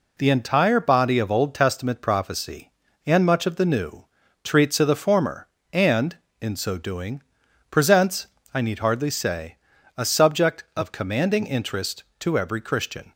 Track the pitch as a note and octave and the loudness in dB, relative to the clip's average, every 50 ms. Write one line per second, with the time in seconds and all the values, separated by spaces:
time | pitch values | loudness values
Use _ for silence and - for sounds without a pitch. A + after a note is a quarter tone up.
0 | _ _ _ - C3+ C3+ C#3 B2+ A2+ - - C#3 E3+ G#3 A#3+ A#3 - - C3 B2+ | _ _ _ -2 0 2 2 2 0 0 0 2 2 4 2 0 2 2 2 4
1 | B2+ B2 B2+ A#2+ A2 G2 G#2 A2+ C#3 C#3+ C#3 - C#3 C3 - - - B2 A#2+ - | 4 2 2 0 0 2 2 0 0 0 0 2 2 2 2 -2 -4 -4 -4 -2
2 | - A#2 G#2 G2 F#2+ - F#2+ - - - D2+ D2+ - _ _ _ _ _ _ _ | -2 0 0 0 -2 -4 -8 -10 -8 -10 -12 -16 -16 _ _ _ _ _ _ _
3 | _ C#3+ D#3+ F#3 F#3 F3 E3+ E3 - F#3 E3+ - F#3 F3 D3+ G#2+ F2 D2+ - - | _ 2 2 4 4 4 2 2 0 -6 -2 0 0 0 2 0 -2 -4 -10 -16
4 | - _ _ _ _ _ _ _ _ - - D3+ D3 D3 - - D#3 C#3+ D3 - | -20 _ _ _ _ _ _ _ _ 2 4 4 4 4 2 2 2 2 2 0
5 | - G3 G#3 G3 D3 F2+ C#2 - - _ _ _ _ _ - F3 G3 E3+ A#2 A2 | 2 2 2 2 2 0 -4 -8 -18 _ _ _ _ _ -2 2 2 2 2 2
6 | B2+ E3+ - _ _ _ _ _ A2+ A2+ G2+ - - G#2+ F#2+ F2 - G2+ F#2 F2+ | 0 -2 -6 _ _ _ _ _ -6 -6 -6 -4 -4 -6 -6 -6 -6 -8 -8 -8
7 | F2+ G2+ B2+ C#3+ _ _ _ _ _ _ _ _ _ _ - D#3 C#3+ D3 G3+ F#3 | -8 -8 -10 -12 _ _ _ _ _ _ _ _ _ _ 0 0 4 6 6 6
8 | F#3+ F#3+ - - - _ _ _ _ _ - C3+ A#2+ A2+ G#2 - A2+ A2 A2+ B2 | 4 2 -2 -8 -10 _ _ _ _ _ -6 -4 -2 -2 -4 0 0 0 0 0
9 | D3 D3 - - - G#2 F2 E2 D#2+ E2+ _ _ _ _ _ _ _ _ _ - | -2 -4 -4 -4 -4 -4 -4 -4 -8 -14 _ _ _ _ _ _ _ _ _ -6
10 | A#2 - - - D#3 D#3+ D3+ E3+ E3+ D#3+ - - - _ _ - D#3+ - - - | -4 -2 4 4 4 4 4 2 0 0 0 -4 -20 _ _ -8 -8 -8 -6 -8
11 | - F#2 G#2 A#2+ E3 G3 G#3 G#3+ G#3+ - C#3 B2 G#2+ - - G2 F2+ - - - | -6 -2 -2 0 0 0 0 -2 -2 -2 -4 -4 -4 -4 -6 -6 -6 -6 -10 -12
12 | - _ _ _ - F3 D#3+ A#2 F#2+ E2+ F2 D#2 - - C#3 A#2 - - - - | -18 _ _ _ -4 -2 -2 -2 -2 -2 -6 -8 -6 -4 -4 -4 -4 -6 -10 -16
13 | - - _ | -16 -18 _